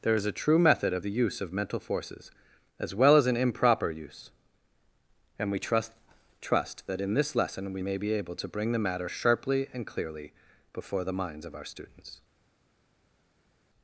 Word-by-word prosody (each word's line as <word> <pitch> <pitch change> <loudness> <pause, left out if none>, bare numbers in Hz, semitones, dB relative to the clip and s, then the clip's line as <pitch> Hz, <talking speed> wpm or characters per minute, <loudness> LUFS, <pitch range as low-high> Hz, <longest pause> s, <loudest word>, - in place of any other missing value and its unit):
There 110 - +3
is 105 -2 -1
a 105 - 0
true 155 +9 +3
method 160 - +5
of 90 +2 -3
the 100 - -4
use 115 -1 0
of 95 -3 -6
mental 100 0 -3
forces, - - -6 0.5
as - - -5
well 140 +7 +8
as 140 -4 +6
an 125 -1 +2
improper 120 -5 +3
use, 80 -3 -13 1.1
and 100 - -2
we 100 - -1
trust 115 +1 -1 0.5
trust - - -2
that 95 0 -4
in 100 +1 -1
this 150 +1 +1
lesson 95 0 -2
we 95 -1 -5
may 95 +1 -2
be 105 +2 -2
able 90 -5 -3
to - - -5
bring 110 +3 -3
the 115 - +1
matter 90 -4 -2
sharply 130 +7 +1
and 120 -4 -7
clearly 75 -2 -7 0.4
before 95 -2 -5
the 95 - -3
minds 90 -5 -5
of - - -11
our - - -10
students. - - -14
105 Hz, 180 wpm, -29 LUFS, 95-120 Hz, 1.1 s, well